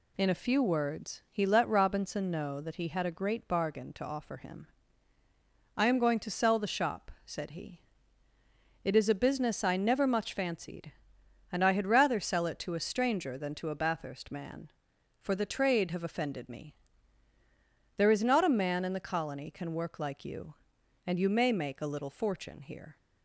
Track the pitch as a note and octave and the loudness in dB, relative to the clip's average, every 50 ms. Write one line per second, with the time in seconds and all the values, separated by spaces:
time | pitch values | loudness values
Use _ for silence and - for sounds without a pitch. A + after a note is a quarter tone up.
0 | _ _ _ - G3 F#3+ F3 - - A#3+ B3+ C#4+ C4 G3 E3 D3+ D3 C#3+ D#3 - | _ _ _ 0 2 2 2 0 0 0 2 2 4 2 2 2 0 -2 -4 -6
1 | - - - - _ _ _ - G3 F#3+ G3+ A3+ A#3+ G#3+ G#3+ G3+ F#3+ F#3+ G3 G3 | -10 -12 -14 -14 _ _ _ 0 2 6 6 4 6 6 4 4 4 4 2 0
2 | G3 - - G#3 G3 F#3 E3+ D#3 D3 C#3+ C#3 C#3+ D3+ E3 - - E3+ D#3+ C3+ F#3 | -2 -2 -4 -4 -2 -2 -2 -2 -2 -4 -6 -6 -6 -8 -6 -6 -6 -4 -2 -2
3 | F3+ F3 E3 - F#3+ G3+ A3 - - _ F3+ E3+ E3 D#3 D3 C3+ B2+ C#3 D3 - | -2 -2 -2 -2 -2 -2 -2 -4 -2 _ 0 0 0 0 -4 -8 -10 -10 -10 -10
4 | D3 C#3+ D3+ D3+ - - C#3+ - - - - - D#3 - _ _ _ _ _ _ | -8 -6 -6 -8 -8 -10 -12 -12 -10 -14 -14 -14 -16 -18 _ _ _ _ _ _
5 | _ _ _ _ _ _ _ _ _ _ _ _ _ _ _ - G#3 A#3+ B3+ B3+ | _ _ _ _ _ _ _ _ _ _ _ _ _ _ _ 2 2 4 4 4
6 | A#3 A#3 A#3 A3 - A3 - - B3 A3+ A3+ A3 G#3 - - - F3+ D3+ E2 - | 4 4 2 2 -2 -6 -4 2 4 4 4 4 0 -4 -2 -2 -2 -2 -2 -6
7 | _ - - _ - - - - D3 - C#3+ E3+ - - F3 - _ _ _ _ | _ -18 -18 _ -16 -10 -8 -8 -8 -8 -10 -12 -12 -14 -16 -20 _ _ _ _
8 | _ _ _ _ _ _ _ _ _ _ _ _ _ _ _ _ _ G3+ G3 G#3+ | _ _ _ _ _ _ _ _ _ _ _ _ _ _ _ _ _ 6 6 6
9 | G3+ G#3 G#3+ F#3 B3 C4 C#4 C4 B3+ A#3 G#3 - - F#3 F3+ F#3 G3 A3 B3+ B3+ | 6 6 2 4 4 2 2 2 0 0 0 0 0 0 0 2 2 2 4 4
10 | C#4+ C4 B3 A3+ - - - - F#3 F3 E3+ - - - - - - D3+ - _ | 2 2 2 0 -2 -4 -6 -4 -4 -4 -6 -8 -10 -14 -14 -14 -14 -16 -20 _
11 | _ _ - - - - _ _ _ _ - F3 F#3 F#3+ F#3+ G3+ G3 F#3+ A3 B3+ | _ _ -20 -20 -20 -20 _ _ _ _ 0 4 4 4 4 4 2 4 6 6
12 | C#4+ C#4 B3 G3+ - - G3+ F3 E3+ E3+ - - - F#3 E3+ E3 - - - - | 6 6 4 0 -2 0 0 0 0 -2 -4 -4 -6 -4 -4 -4 -4 -4 -2 0
13 | B3+ B3 A3 F#3 - C#3 B2+ C#3 D3+ C#3+ D3+ - - D#3 D3+ D3 D#3 D#3+ E3 - | 0 2 0 -2 -4 -6 -6 -6 -6 -6 -6 -4 -4 -6 -4 0 0 -2 -2 -2
14 | - C3 - - - - C#3+ C#3+ C#3 - - - D#3+ D3+ _ _ _ _ _ _ | -6 -12 -12 -12 -12 -10 -10 -10 -8 -10 -12 -14 -16 -18 _ _ _ _ _ _
15 | _ _ _ _ _ - G3 F#3 G#3 - - - C4+ C4+ B3+ A3+ F#3+ E3+ E3 F3 | _ _ _ _ _ -2 -2 -2 -2 -4 -2 0 2 4 4 4 2 0 -2 -4
16 | E3+ E3 - - D3+ D3 C3 C3 - - A#2+ - - D3 - _ _ _ _ _ | -6 -6 -4 -4 -4 -4 -4 -8 -10 -10 -12 -14 -14 -18 -20 _ _ _ _ _
17 | _ _ _ _ _ _ _ _ _ _ _ _ _ _ _ _ _ _ _ - | _ _ _ _ _ _ _ _ _ _ _ _ _ _ _ _ _ _ _ 4
18 | G3+ G#3 A3 G3 G#3+ A#3+ C4 D#4 F4+ E4+ B3+ G#3+ F#3+ F3+ F3+ F3+ F#3 F#3 F#3+ F#3 | 4 4 6 4 4 4 4 4 6 4 4 4 2 2 0 0 -2 -2 -4 -6
19 | - - G3 E3+ D#3 D3+ C#3+ C#3 D3 D#3+ - - F#3 E3+ D#3+ D#3+ E3 E3 - - | -6 -4 -4 -2 -2 -4 -6 -8 -10 -12 -10 -6 -6 -4 -4 -4 -4 -6 -6 -6
20 | D#3 C#3+ C#3 - - - - - - D#3+ - _ _ _ _ _ _ _ _ _ | -6 -6 -6 -8 -10 -10 -10 -8 -10 -12 -16 _ _ _ _ _ _ _ _ _
21 | _ F3 F3+ F3 F#3+ G3 G#3 A3+ B3 B3+ A#3 F#3 D3+ C#3+ C3 - D3+ D3 C#3+ D3 | _ -4 0 2 2 2 4 4 2 2 2 0 -2 -4 -4 -6 -6 -4 -4 -4
22 | C#3+ C#3 - - A3+ G#3 F#3 - - - - C#3+ C#3 - - - - D#3+ - _ | -6 -8 -6 -4 -2 -2 -2 -4 -8 -14 -14 -16 -14 -14 -14 -14 -14 -18 -20 _
23 | _ _ _ _ | _ _ _ _